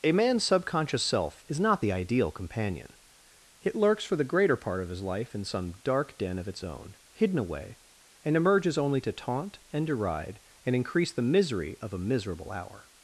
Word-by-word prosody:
A 155 - +6
man's 225 +5 +4
subconscious 160 - +2
self - - 0
is 155 - -4
not 210 -1 +4
the 105 - +2
ideal 95 +8 +1
companion. 95 -1 -6 0.7
It - - -1
lurks 210 0 +4
for 190 - 0
the 150 - +2
greater 180 +9 +4
part 95 +1 -4
of 90 - -6
his 90 +2 -8
life 105 +5 -5
in 100 - -5
some 90 -3 -5
dark 140 +1 0
den 90 -1 -3
of 90 - -10
its - - -9
own, 95 +4 -11 0.2
hidden 215 -6 +2
away, 85 - -5 0.4
and 155 +1 +3
emerges 180 -2 +4
only 140 -2 +2
to - - -2
taunt 135 +12 -5
and 150 +2 0
deride 105 - -3 0.3
and 125 - +2
increase 170 +7 +1
the 125 - -3
misery 125 - +2
of - - -9
a - - -5
miserable 95 -3 -3
hour. - - -11
130 Hz, 195 wpm, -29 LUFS, -, 0.7 s, A